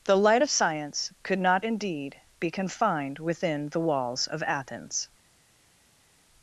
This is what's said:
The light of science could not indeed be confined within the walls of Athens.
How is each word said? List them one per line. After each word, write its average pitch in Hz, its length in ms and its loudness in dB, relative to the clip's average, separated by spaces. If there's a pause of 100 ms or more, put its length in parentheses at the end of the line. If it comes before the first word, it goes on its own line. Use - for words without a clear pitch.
The 196 120 6
light 214 260 6
of 294 80 2
science 156 640 -2 (120)
could 190 160 -2
not 185 260 2
indeed 190 560 -6 (180)
be 175 120 -2
confined 165 680 -2
within 156 520 -2
the 170 100 -2
walls 135 460 0
of 156 160 -6
Athens. 127 680 -6 (1300)